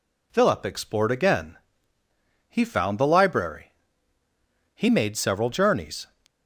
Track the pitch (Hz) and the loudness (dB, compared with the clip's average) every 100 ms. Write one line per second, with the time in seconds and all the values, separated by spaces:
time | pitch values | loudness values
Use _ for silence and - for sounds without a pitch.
0 | _ _ _ - 233 107 101 - - 107 | _ _ _ 2 2 2 -4 -10 -6 -2
1 | 110 123 190 120 78 - _ _ _ _ | 0 2 0 0 -4 -18 _ _ _ _
2 | _ _ _ _ _ - 233 101 92 104 | _ _ _ _ _ -4 -2 0 -2 0
3 | 143 170 196 127 87 - - _ _ _ | 2 4 4 0 -4 -10 -20 _ _ _
4 | _ _ _ _ _ _ _ _ 214 208 | _ _ _ _ _ _ _ _ 2 2
5 | 107 107 110 98 120 147 202 147 76 - | 0 -2 -2 -2 -2 0 0 0 -6 -14
6 | - _ _ _ | -16 _ _ _